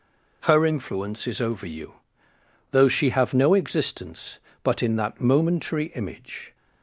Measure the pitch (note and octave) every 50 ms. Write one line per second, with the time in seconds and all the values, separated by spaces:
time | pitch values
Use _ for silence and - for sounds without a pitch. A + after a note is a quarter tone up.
0 | _ _ _ _ _ _ _ _ - - D#3 D#3 D#3+ D#3+ D#3 C#3+ - - G#2+ F#2+
1 | G2 G2+ G#2+ - - A#2+ G#2+ - A#2+ A2+ A2+ G#2 - E2+ D#2 D#2 D2+ - - _
2 | _ _ _ _ _ _ _ _ _ _ _ _ _ _ - C3+ C3+ C3 - -
3 | D3+ C3+ - C3+ B2+ - - B2+ C3+ D3+ F#3+ G3+ D3+ - - E3 - - - -
4 | - E2+ - - - - - - _ - _ _ _ B2+ A#2+ - B2+ A2+ A2 A2
5 | G#2+ A2 - - C3 A#2+ C3+ D3+ E3 E3 F3 E3 - - E3 D3+ D3+ D#3+ - C3+
6 | G#2 F2 - - - - - - - - _ _ _ _ _ _